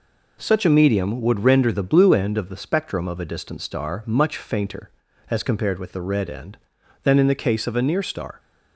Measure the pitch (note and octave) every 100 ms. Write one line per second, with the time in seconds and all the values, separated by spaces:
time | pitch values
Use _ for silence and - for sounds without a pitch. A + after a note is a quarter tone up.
0 | _ _ _ _ - G#3+ E3+ D3+ D3+ G#2
1 | F#2 B2 A#2 G#2+ A2+ C3+ A#2+ G2 F#2 D#3+
2 | G3 A#2+ G2 G#2 F#2 G2+ - D#3 - F#2
3 | F2 F2 E2 E2 - D#2 - D#2+ D2+ F#2+
4 | A2 A#2 D3+ - - A2 G2+ - - _
5 | _ _ _ A2+ - G#2+ G#2 F#2+ F#2 F#2+
6 | F2+ G2+ F2 C2+ D2+ - _ _ _ _
7 | C3+ C#3 C3+ C3+ B2+ A2 - A#2 C3 F3+
8 | F#3 - C2 - _ _ _